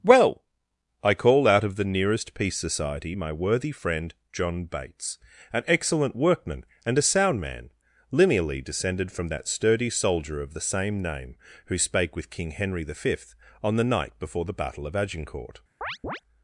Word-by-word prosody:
Well! 245 Hz, 0 st, +8 dB, 0.6 s
I -, -, +6 dB
call 135 Hz, +4 st, +6 dB
out 100 Hz, +1 st, +7 dB
of 100 Hz, -3 st, -2 dB
the 100 Hz, -, -1 dB
nearest 100 Hz, +3 st, 0 dB
Peace 95 Hz, -4 st, -2 dB
Society 80 Hz, 0 st, -3 dB
my 80 Hz, -5 st, -5 dB
worthy 115 Hz, -, 0 dB
friend 85 Hz, -, -4 dB, 0.2 s
John 85 Hz, 0 st, -3 dB
Bates, 80 Hz, -, -7 dB, 0.3 s
an 120 Hz, +1 st, -1 dB
excellent 160 Hz, -6 st, +3 dB
workman 125 Hz, -, +1 dB, 0.2 s
and 115 Hz, +3 st, 0 dB
a 145 Hz, -, +5 dB
sound 195 Hz, -, +5 dB
man, -, -, -10 dB, 0.4 s
lineally 80 Hz, -, +4 dB
descended 95 Hz, +5 st, -3 dB
from 90 Hz, -3 st, -6 dB
that 80 Hz, -2 st, -6 dB
sturdy 115 Hz, +2 st, +2 dB
soldier 75 Hz, -7 st, 0 dB
of 70 Hz, +2 st, -10 dB
the 80 Hz, -, -9 dB
same 100 Hz, +1 st, -1 dB
name 65 Hz, -7 st, -7 dB, 0.3 s
who -, -, -2 dB
spake -, -, +1 dB
with -, -, -9 dB
King 80 Hz, -3 st, -7 dB
Henry 90 Hz, 0 st, -3 dB
the 75 Hz, 0 st, -9 dB
Fifth, -, -, -3 dB, 0.3 s
on 105 Hz, 0 st, 0 dB
the 115 Hz, 0 st, +3 dB
night 120 Hz, -2 st, 0 dB
before 85 Hz, -1 st, -5 dB
the -, -, -8 dB
battle 75 Hz, 0 st, -6 dB
of 75 Hz, -, -10 dB
Agincourt. 95 Hz, -7 st, -6 dB
95 Hz, 170 wpm, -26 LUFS, 80-115 Hz, 0.6 s, Well